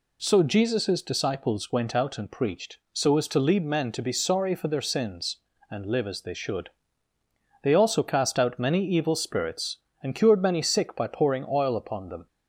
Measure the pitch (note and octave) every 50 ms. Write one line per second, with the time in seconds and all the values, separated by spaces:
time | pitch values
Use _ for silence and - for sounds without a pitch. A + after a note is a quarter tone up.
0 | _ _ _ _ - - G#3+ G3 E3 B2+ - G#3+ A#3 A#3 A#3 G#3+ - - F#3 -
1 | - - B2+ - - C#3 C#3 C3+ - C3 A2 G2+ - - - B2 A#2 A2+ - B2
2 | C3 C#3 - - G#2 - - - B2+ G#2 F2 - - - - _ _ _ _ -
3 | - D3+ C#3+ D#3 D3 - - D#3 C3+ C#3+ G3 G#3 D#3+ D3 D3 D#3 C3+ A#2 G#2+ -
4 | A#2+ B2 B2+ - - - F#3 F#3+ F#3+ F#3+ F#3 - - D#3 D3+ C#3+ - - - D3
5 | B2 G#2+ F2+ F2 - - - _ _ _ _ _ _ _ G#2+ G2+ G2 G2 A#2 B2+
6 | A2 G2+ F#2 - _ - F2 - - - G#2 F2+ E2+ - _ _ _ _ _ _
7 | _ _ _ _ _ _ _ _ _ _ _ _ - C#3 D3 F#3 G#3+ A3 - D#3
8 | C3 - - C3+ C3 - - - B2 B2 - - B2 C3 D#3+ F#3+ G3+ E3+ F#3 E3
9 | D#3 D#3+ D#3+ D#3 - - - G2+ E2 D#2+ D#2+ - - - - _ _ _ _ _
10 | - C3+ C3+ - G#3+ A3+ G#3+ F#3+ F#3 F#3+ F3 E3 D3 - - G#3+ - - - -
11 | A#2 A2 - - D3+ C#3+ C3+ C3 C#3 - C3+ C#3+ C#3 C3 A#2+ G#2+ - - A2 G2
12 | F#2+ F2 F2+ E2 D#2+ _ _ _ _